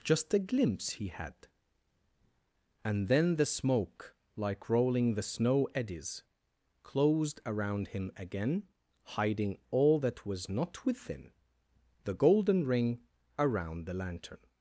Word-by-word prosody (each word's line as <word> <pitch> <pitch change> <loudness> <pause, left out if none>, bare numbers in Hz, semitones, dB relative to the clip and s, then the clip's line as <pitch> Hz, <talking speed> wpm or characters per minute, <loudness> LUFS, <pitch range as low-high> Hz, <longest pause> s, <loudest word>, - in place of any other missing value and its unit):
Just 155 +2 +2
a 205 - +6
glimpse 240 +6 +1
he 100 -4 -7
had, - - -10 1.5
and 105 -3 -1
then 160 +7 +5
the 150 -2 +4
smoke 130 -9 -1 0.2
like 100 -1 -5
rolling 120 0 +3
the 105 - -2
snow 120 +6 +2
eddies 90 - -5 0.6
closed 150 +2 +2
around 100 -3 -3
him 95 -1 -6
again, 100 - -3 0.4
hiding 105 -4 -2
all 150 +4 +5
that 125 -7 -3
was 95 -2 -5
not 170 - -4
within 255 0 -4 0.7
the - - -3
golden 195 -4 +5
ring 120 -2 +1 0.4
around 85 - -1
the 90 - -7
lantern. 90 -2 -8
120 Hz, 125 wpm, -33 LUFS, 100-150 Hz, 1.5 s, a